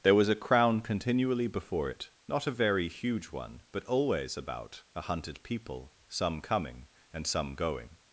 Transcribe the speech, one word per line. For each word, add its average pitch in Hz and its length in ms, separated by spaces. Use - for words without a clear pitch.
There 98 120
was 104 140
a 107 60
crown 117 460
continually 120 640
before 85 420
it, - 220
not 143 180
a 135 60
very 101 340
huge 107 400
one, 60 360
but - 120
always 120 520
about 60 460
a 82 80
hunted 80 400
people, 69 500
some 82 340
coming 65 460
and 80 140
some 71 280
going. 67 420